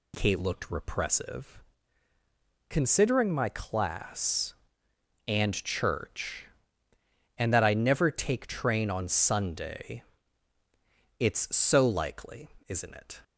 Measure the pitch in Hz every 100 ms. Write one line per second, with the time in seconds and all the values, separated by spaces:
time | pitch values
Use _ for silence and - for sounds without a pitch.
0 | _ - 107 92 92 87 - 82 - -
1 | 80 - - - 139 - - _ _ _
2 | _ _ _ _ _ _ _ 160 127 -
3 | 214 254 214 151 120 - - 110 92 90
4 | - - - - - - _ _ _ _
5 | _ _ - 107 104 98 - - 101 71
6 | - - - - - _ _ _ _ _
7 | _ _ _ - 117 117 107 107 120 139
8 | 170 - - 127 - - 123 110 107 92
9 | 90 - - 107 95 78 78 78 - 117
10 | - _ _ _ _ _ _ _ _ _
11 | _ _ 107 - - - - 143 127 90
12 | 73 - - 120 151 - _ 87 85 -
13 | - - _